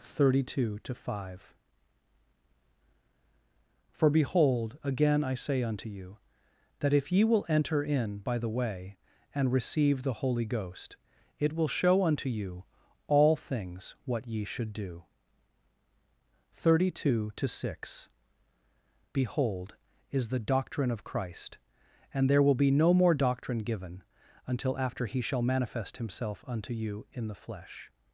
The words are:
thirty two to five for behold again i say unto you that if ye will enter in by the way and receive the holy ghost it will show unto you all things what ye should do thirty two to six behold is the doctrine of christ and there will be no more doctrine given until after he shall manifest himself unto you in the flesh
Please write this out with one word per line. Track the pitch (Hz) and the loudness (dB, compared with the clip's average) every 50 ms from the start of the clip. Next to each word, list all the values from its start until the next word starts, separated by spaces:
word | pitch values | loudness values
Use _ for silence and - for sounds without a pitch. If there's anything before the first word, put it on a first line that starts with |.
thirty | - - - - 143 135 127 139 131 - - | -18 -12 0 2 4 4 4 2 0 -2 -2
two | 143 123 110 104 104 | -2 -2 -2 -4 -6
to | _ - 123 | _ -10 -10
five | - - - 110 101 98 92 92 92 - - _ _ _ _ _ _ _ _ _ _ _ _ _ _ _ _ _ _ _ _ _ _ _ _ _ _ _ _ _ _ _ _ _ _ _ _ _ _ _ _ _ _ _ _ _ _ _ _ | -8 -8 -8 -6 -6 -8 -10 -12 -14 -18 -20 _ _ _ _ _ _ _ _ _ _ _ _ _ _ _ _ _ _ _ _ _ _ _ _ _ _ _ _ _ _ _ _ _ _ _ _ _ _ _ _ _ _ _ _ _ _ _ _
for | _ - 165 151 | _ 2 2 4
behold | 143 160 143 - - 185 156 139 127 120 113 110 - - - | 6 4 2 4 4 4 4 4 4 0 -2 -6 -8 -6 -6
again | 143 135 123 151 147 147 147 147 | -4 2 2 4 4 4 2 0
i | 131 131 | -2 -4
say | - - - 139 131 | -4 -2 -2 -2 0
unto | 123 113 110 101 - 113 | 0 -2 -4 -4 -6 -10
you | 101 98 92 92 101 _ _ _ _ _ _ _ _ _ _ _ _ _ | -10 -10 -12 -12 -14 _ _ _ _ _ _ _ _ _ _ _ _ _
that | - 143 143 | 0 4 4
if | 143 135 - | 2 2 4
ye | 175 190 214 | 4 4 4
will | 220 233 208 - | 6 4 2 2
enter | - 156 156 147 - 160 143 147 | 2 0 0 2 2 0 -2 0
in | 151 147 135 113 104 101 | 0 0 0 0 -2 -6
by | 101 98 120 123 120 | -6 -4 -4 -4 -2
the | 113 110 | -2 -2
way | 110 123 123 113 98 90 92 98 101 _ _ _ _ _ _ _ _ | -2 -2 -4 -4 -4 -8 -10 -12 -14 _ _ _ _ _ _ _ _
and | 143 135 127 | 0 0 2
receive | 123 131 - - - 156 147 143 143 131 | 2 2 0 0 0 2 2 2 2 0
the | 123 139 117 - | -2 -4 -4 -2
holy | - 131 123 117 117 | -2 0 0 0 -2
ghost | 107 120 110 98 90 92 - - - - _ _ _ _ _ _ _ _ | -2 -2 -4 -4 -6 -10 -12 -16 -16 -18 _ _ _ _ _ _ _ _
it | _ 147 151 156 | _ -2 -2 0
will | 160 160 | 0 -2
show | 143 - - - 180 185 196 196 | 0 0 0 2 4 4 4 4
unto | 165 151 - - 135 | 2 0 0 -2 -4
you | 117 107 101 92 90 90 - _ _ _ _ _ _ _ _ | -4 -4 -4 -6 -8 -10 -14 _ _ _ _ _ _ _ _
all | - 147 143 151 156 160 | 2 4 6 6 6 4
things | - - - 135 113 95 90 87 90 - - - _ _ | 2 -2 -6 -6 -4 -4 -6 -10 -10 -12 -14 -16 _ _
what | 131 123 113 120 | -4 -4 -4 -4
ye | 117 113 107 104 | -4 -4 -4 -4
should | - - - 117 110 101 | -4 -4 -6 -6 -6 -6
do | 113 104 90 85 85 - _ _ _ _ _ _ _ _ _ _ _ _ _ _ _ _ _ _ _ _ _ _ _ _ _ _ _ _ _ _ | -6 -8 -8 -8 -12 -16 _ _ _ _ _ _ _ _ _ _ _ _ _ _ _ _ _ _ _ _ _ _ _ _ _ _ _ _ _ _
thirty | - - 165 165 160 160 185 - - - | 0 4 4 4 6 4 0 -2 0 2
two | 143 120 113 107 107 - | 2 2 2 0 -4 -4
to | - - | -4 -4
six | 123 - - - 110 85 _ - - - - - _ _ _ _ _ _ _ _ _ _ _ _ _ _ _ _ _ _ _ _ _ | -2 -2 -2 -4 -6 -6 _ -10 -10 -10 -12 -14 _ _ _ _ _ _ _ _ _ _ _ _ _ _ _ _ _ _ _ _ _
behold | _ 135 131 110 - 151 135 113 98 90 92 95 - _ _ _ _ _ _ _ | _ 0 0 0 0 0 0 0 -2 -4 -8 -10 -14 _ _ _ _ _ _ _
is | - 135 120 107 | -2 -2 -2 0
the | 127 123 | -2 -4
doctrine | 110 - 135 131 131 - - - 135 123 | 0 0 0 0 0 -2 -2 -2 0 0
of | 120 107 - | 0 -2 -6
christ | - - 117 95 90 90 - - - - - _ _ _ _ _ _ _ _ _ _ - | -6 -4 -4 -4 -4 -8 -12 -12 -12 -14 -16 _ _ _ _ _ _ _ _ _ _ 0
and | 139 135 131 | 0 2 4
there | 143 143 | 6 6
will | 143 143 135 | 6 6 4
be | 123 143 139 | 4 4 4
no | 139 143 156 175 180 | 4 6 6 6 6
more | 180 180 180 160 | 6 6 4 4
doctrine | 135 143 123 123 - - - 123 117 | 4 2 2 0 -2 -4 -4 -4 -2
given | 107 117 113 95 92 82 87 92 - _ _ _ _ - - - _ | -2 -2 -4 -4 -6 -10 -12 -14 -16 _ _ _ _ -20 -20 -16 _
until | - 127 123 - 131 135 | -4 -4 -2 -2 -2 -2
after | - 131 123 - - 127 | -2 -4 -4 -2 -4 -6
he | 107 - 131 | -2 -2 -2
shall | 120 - 139 123 | -2 0 -2 0
manifest | 120 123 131 131 127 - - 120 101 - - | 0 0 0 0 -2 -2 -4 -6 -8 -6 -6
himself | - 117 104 - - 123 107 104 - - | -6 -6 -6 -4 -4 -4 -6 -6 -8 -8
unto | - 120 113 101 - | -6 -6 -6 -4 -4
you | 120 113 110 107 101 104 - _ | -4 -4 -2 -4 -4 -6 -10 _
in | - 127 117 | -8 -6 -6
the | 107 104 | -6 -6
flesh | - - - 104 85 85 - - - - - _ _ _ _ | -10 -10 -12 -12 -12 -12 -16 -16 -18 -18 -20 _ _ _ _